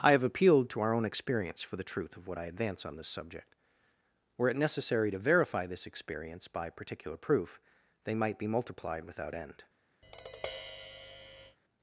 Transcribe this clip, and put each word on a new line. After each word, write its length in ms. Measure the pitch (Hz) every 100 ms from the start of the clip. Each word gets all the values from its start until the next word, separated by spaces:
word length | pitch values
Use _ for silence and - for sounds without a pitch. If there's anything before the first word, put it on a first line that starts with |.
I 100 | 143
have 100 | 143
appealed 440 | 123 - 185 147 123
to 100 | 113
our 140 | 110
own 100 | 117
experience 560 | 110 - - 120 87 -
for 140 | -
the 80 | 95
truth 340 | - - 80 -
of 100 | 90
what 120 | 85
I 80 | 85
advance 400 | 87 113 90 -
on 100 | 76
this 120 | 78
subject. 460 | - 82 - - _ _ _ _ _ _ _ _ -
Were 100 | 123
it 80 | 127
necessary 560 | 151 - - 117 107
to 60 | 95
verify 480 | 110 175 147 98 90
this 200 | 90 85
experience 640 | - - 76 80 87 -
by 220 | 87 82
particular 480 | - - 113 - 73
proof, 420 | - 135 85 - _ _ _ _ -
they 80 |
might 240 | 110 110 101
be 100 | 107
multiplied 560 | 110 - 92 87 82
without 300 | 85 - 76
end. 300 | 82 73 - - _ _ _ - - - - - - - - - - - - - - - _ _ _